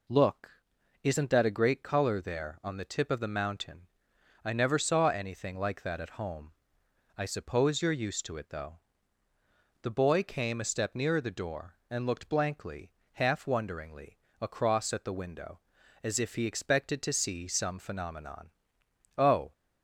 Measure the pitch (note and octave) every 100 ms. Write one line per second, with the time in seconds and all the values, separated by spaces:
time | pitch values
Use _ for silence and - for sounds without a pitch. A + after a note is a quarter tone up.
0 | _ B2+ A#2+ - - _ _ _ _ _
1 | C#3 C#3+ C#3 B2 A2+ G#2 A2+ C3+ - D3
2 | C#3 G#2 F2+ E2 D#2 D#2+ G2+ G2 F#2 -
3 | C#3+ B2 A2 G#2 G2+ G2+ - D#2+ F2+ _
4 | _ _ _ _ A2 A#2 B2+ D3+ - D#3+
5 | E3 G2+ F#2+ F2+ F#2+ F#2 G2+ G2 F#2 E2+
6 | D#2+ - G#2 D#2+ D#2 _ _ _ _ _
7 | _ - G2 G2+ - B2 C#3+ D3 E3+ D3+
8 | G#2+ - - D#2 D2 D#2 D2 E2 _ _
9 | _ _ _ _ _ _ _ _ - G#2+
10 | C3+ E3+ G3 - A#2 A#2 A2 - G#2+ B2
11 | C#3+ E3 A#2+ F#2 F2 D#2 E2 _ _ A#2+
12 | B2 A#2+ - D3+ D3 D3 E2+ D2 G2+ _
13 | _ - B2+ D3 - A#2+ G#2+ E2 D#2+ D2+
14 | C#2+ _ _ _ A2+ - A#2 A2 - G#2+
15 | - F#2+ F2+ D2+ D2 - _ _ _ _
16 | A2+ G#2+ A2+ - A2+ - - C#3 - C#3+
17 | - - - F2 F2+ - F#2+ F2+ - F#2+
18 | F2 D#2 C#2+ C#2+ E2 _ _ _ _ _
19 | _ - C#3 G#2 C2+ _ _ _